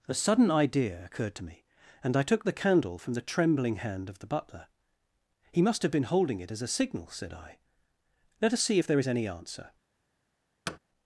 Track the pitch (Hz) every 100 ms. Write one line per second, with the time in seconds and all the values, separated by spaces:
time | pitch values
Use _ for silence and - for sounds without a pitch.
0 | - - - 226 220 156 147 139 117 87
1 | 92 - 107 - 85 85 _ _ - -
2 | 127 131 139 220 202 - 202 180 104 87
3 | - 117 - - 170 147 120 104 113 95
4 | 95 95 113 147 - 85 - _ _ _
5 | _ _ _ _ _ 170 202 214 165 151
6 | 135 180 165 98 90 107 120 - 262 110
7 | 85 - 87 82 - - _ _ _ _
8 | _ _ _ _ 220 226 - 196 160 147
9 | 131 120 110 85 - - - _ _ _
10 | _ _ _ _ _ _ - - _ _